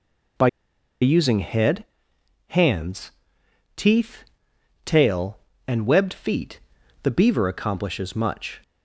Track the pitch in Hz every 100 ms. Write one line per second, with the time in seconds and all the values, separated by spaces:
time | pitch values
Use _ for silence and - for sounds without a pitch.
0 | _ _ _ _ 127 _ _ _ _ _
1 | 127 165 139 107 87 113 110 180 - _
2 | _ _ _ _ _ 180 165 87 82 95
3 | - _ _ _ _ _ _ - 208 226
4 | 226 - - _ _ _ _ _ - 160
5 | 127 90 95 - _ _ - 117 107 160
6 | 196 - - 151 - - _ _ _ _
7 | 139 123 226 160 92 - 107 98 98 -
8 | 92 110 113 - - - _ _